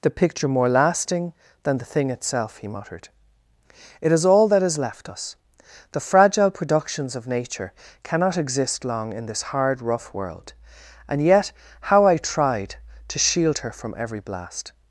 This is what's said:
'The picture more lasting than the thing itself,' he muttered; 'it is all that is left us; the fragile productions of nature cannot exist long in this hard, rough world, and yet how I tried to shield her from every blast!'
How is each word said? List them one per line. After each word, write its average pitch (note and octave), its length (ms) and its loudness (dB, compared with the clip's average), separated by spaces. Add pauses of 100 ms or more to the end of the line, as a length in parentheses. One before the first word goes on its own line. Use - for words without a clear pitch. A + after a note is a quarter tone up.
'The - 80 0
picture - 380 -2
more B2+ 220 2
lasting E3 640 0 (300)
than C#3 140 0
the B2 80 -8
thing C#3 240 -2
itself,' A#2+ 480 -6
he A2 100 -12
muttered; G2+ 420 -12 (920)
'it D#3+ 100 2
is E3 140 4
all G3+ 220 8
that G3 160 4
is E3 140 -2
left B2+ 300 -6
us; - 280 -14 (560)
the - 80 -4
fragile G3 520 6
productions D3+ 640 -4
of A#2+ 120 -10
nature B2 440 -6 (320)
cannot F3 340 0
exist C3+ 460 -2
long A2+ 300 -6
in A2+ 140 -8
this G#2+ 160 -8
hard, C3+ 380 -2
rough A#2 320 -4
world, F#2+ 400 -10 (540)
and D3 160 -2
yet F#3+ 280 4 (300)
how G3+ 240 4
I F3+ 120 6
tried B2+ 580 -2 (340)
to - 100 -6
shield D#3+ 400 0
her A#2 120 -8
from - 260 -12
every A2 220 -8
blast!' F2+ 520 -12 (180)